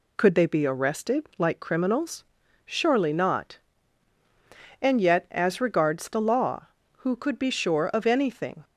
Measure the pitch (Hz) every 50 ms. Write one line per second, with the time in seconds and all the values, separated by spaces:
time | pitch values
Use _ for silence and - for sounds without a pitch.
0 | _ _ _ - - 202 170 185 170 165 - 156 147 135 131 127 135 139 151 -
1 | - - 254 311 302 - _ - 175 165 156 _ - - 170 165 180 190 220 277
2 | 339 320 - - _ _ _ _ _ _ _ _ _ - - - - 330 277 220
3 | 175 151 151 165 185 185 147 107 - _ - _ _ _ _ _ _ _ _ _
4 | _ _ _ _ _ _ _ _ _ _ - - - - - _ - 269 269 240
5 | 190 170 170 185 - _ - - 175 180 180 - 254 240 - 175 156 156 160 165
6 | - - - 220 214 220 226 262 - 131 123 - - _ _ _ _ _ _ _
7 | - 262 247 240 - 285 254 - 262 262 247 - - 185 160 147 160 - - 220
8 | - 226 240 269 285 254 - - - 127 - - 143 _ _